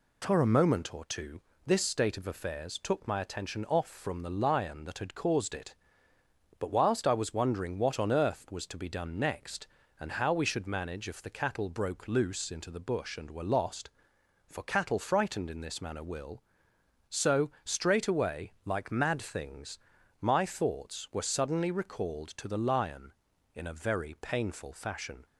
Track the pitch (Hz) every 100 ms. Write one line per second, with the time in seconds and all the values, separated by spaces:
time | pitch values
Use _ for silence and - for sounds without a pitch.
0 | _ _ - 190 120 120 175 101 85 78
1 | 82 - 76 80 _ _ - 190 - -
2 | 113 95 92 - 87 73 85 - - -
3 | - 101 92 - 98 107 107 160 - -
4 | 101 87 87 92 127 151 92 76 78 -
5 | 95 - 170 160 104 - - - _ _
6 | _ _ _ _ _ _ - 107 170 226
7 | 139 117 107 107 127 104 87 92 123 -
8 | 104 135 135 - - 92 - 85 90 90
9 | 85 87 147 - - - - _ _ _
10 | 78 107 131 170 151 117 95 101 87 92
11 | 98 - - - 143 - 98 87 98 90
12 | - 120 95 92 - 82 87 85 92 117
13 | - - 78 80 87 127 87 - - _
14 | _ _ _ _ _ - - 196 185 110
15 | - 190 214 104 82 80 80 - 87 78
16 | 82 80 69 85 _ _ _ _ _ _
17 | _ - 160 139 147 - - - 180 214
18 | 202 165 101 76 98 _ - 98 - 110
19 | 147 156 - - 71 69 - - _ _
20 | _ _ 104 139 185 - 151 67 67 -
21 | - 101 - - 135 160 175 185 185 -
22 | 90 76 78 - 101 104 120 131 92 69
23 | 67 _ _ _ _ - 85 78 110 104
24 | 76 76 - 123 107 - 69 67 110 98
25 | - 65 -